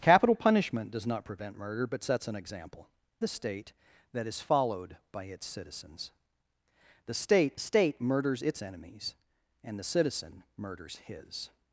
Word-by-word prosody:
Capital 190 Hz, +8 st, +9 dB
punishment 200 Hz, -, +3 dB
does 115 Hz, -1 st, -6 dB
not 115 Hz, -3 st, -2 dB
prevent 105 Hz, 0 st, -10 dB
murder, 105 Hz, +4 st, -3 dB
but 125 Hz, -, -6 dB
sets 125 Hz, -4 st, 0 dB
an 115 Hz, -, -4 dB
example 95 Hz, -4 st, -12 dB, 0.3 s
the -, -, 0 dB
State 100 Hz, +1 st, -6 dB, 0.4 s
that 115 Hz, -2 st, -4 dB
is 110 Hz, -, -4 dB
followed 110 Hz, -, +1 dB, 0.2 s
by 95 Hz, -, -8 dB
its 95 Hz, -2 st, -11 dB
citizens. -, -, -9 dB, 0.9 s
The 115 Hz, -, -7 dB
State 145 Hz, -, +4 dB
State 185 Hz, -10 st, +3 dB
murders 135 Hz, +1 st, +1 dB
its 155 Hz, -7 st, -2 dB
enemies 95 Hz, -3 st, -9 dB, 0.5 s
and 105 Hz, -3 st, -9 dB
the -, -, -9 dB
citizen 135 Hz, -, 0 dB
murders 95 Hz, -3 st, -10 dB
his. -, -, -10 dB
115 Hz, 150 wpm, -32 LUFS, 100-145 Hz, 0.9 s, Capital